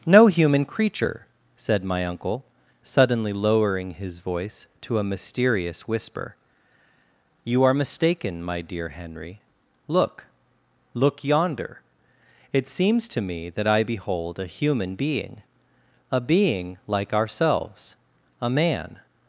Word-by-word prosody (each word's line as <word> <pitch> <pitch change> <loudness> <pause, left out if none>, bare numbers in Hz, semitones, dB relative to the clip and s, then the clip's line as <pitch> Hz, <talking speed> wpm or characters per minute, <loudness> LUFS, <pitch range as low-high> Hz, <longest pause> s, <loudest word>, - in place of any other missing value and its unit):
"No 205 +7 +11
human 155 -7 +5
creature," 215 +6 -2 0.3
said 105 -4 0
my 90 -1 -1
uncle, 90 0 -5 0.3
suddenly 120 -5 +3
lowering 100 -3 +1
his 90 0 -9
voice 90 +4 -6 0.2
to 115 - -2
a 105 - 0
mysterious 100 -1 -1
whisper, 115 -1 -5 1.1
"you 125 +2 +2
are 130 0 +7
mistaken, 145 - 0
my 85 0 -4
dear 85 0 -7
Henry. 85 +4 -13 0.5
Look! - - +1 0.7
look 140 +4 +2
yonder! 150 +1 0 0.7
It 135 -1 +1
seems 210 - +1
to 120 - -2
me 85 -4 -6
that 105 +5 -3
I 110 +1 +5
behold 95 -6 -5
a 95 - -4
human 95 - -1
being 135 -4 -3 0.7
a 130 - +3
being 120 - +2
like 100 -1 -2
ourselves 110 +9 0 0.4
a 120 - 0
man!" 155 +4 0
110 Hz, 120 wpm, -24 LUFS, 90-140 Hz, 1.1 s, No